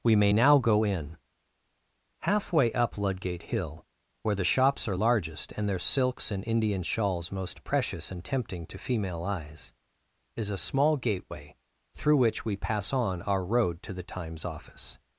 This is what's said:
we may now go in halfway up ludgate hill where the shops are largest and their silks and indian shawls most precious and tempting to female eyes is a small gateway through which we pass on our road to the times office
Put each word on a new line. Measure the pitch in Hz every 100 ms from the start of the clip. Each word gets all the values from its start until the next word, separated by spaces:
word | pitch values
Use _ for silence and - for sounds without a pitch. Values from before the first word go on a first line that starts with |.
we | 120
may | 107 101
now | 104 131 147
go | 117 107
in | 107 92 76 78 _ _ _ _ _ _ _ _ _ _
halfway | - 208 - 160 120
up | 120 120 -
ludgate | 98 95 92 87
hill | - 113 80 78 _ _ _ _
where | 110
the | 98
shops | 90 - 131 - -
are |
largest | 92 110 117 85 - - -
and | 104
their | 95
silks | - - 127 - -
and | 98 113
indian | 113 110 98
shawls | 87 - 104 87 85
most | 98 92 -
precious | - 143 - 87 -
and | 92
tempting | - 131 117 90 82
to | -
female | - 120 95 85
eyes | 90 92 76 78 - _ _ _ _ _ _
is | - 104
a | 98
small | - 131 151 151
gateway | 123 95 - 76 76 - _ _ _
through | - 151 151
which | 117 -
we | 113 98
pass | - 107 -
on | 135 107 90
our | 104 98
road | 90 120 95 85
to | -
the | 90
times | - - 82 82
office | 90 78 - - - - _